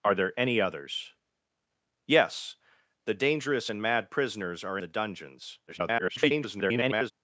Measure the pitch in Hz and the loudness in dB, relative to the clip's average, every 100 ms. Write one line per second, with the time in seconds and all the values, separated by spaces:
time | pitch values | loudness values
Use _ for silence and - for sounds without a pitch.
0 | 107 95 92 - 127 113 95 78 71 - | 2 2 2 0 0 2 0 -2 -10 -10
1 | - _ _ _ _ _ _ _ _ _ | -12 _ _ _ _ _ _ _ _ _
2 | - 151 92 - - - _ _ _ _ | 4 4 4 -2 -12 -16 _ _ _ _
3 | - 101 135 156 143 135 - 104 110 117 | -6 0 0 0 0 -2 -2 -4 0 0
4 | 101 - 131 107 90 85 98 95 87 107 | 0 -2 -2 -4 -6 -6 -6 -6 -4 -4
5 | 107 85 73 65 - - - 80 90 117 | -4 -6 -14 -18 -20 -20 -20 -4 0 0
6 | 92 - 147 151 123 101 95 120 127 110 | 0 2 2 2 -2 0 2 2 2 2
7 | 117 _ | 0 _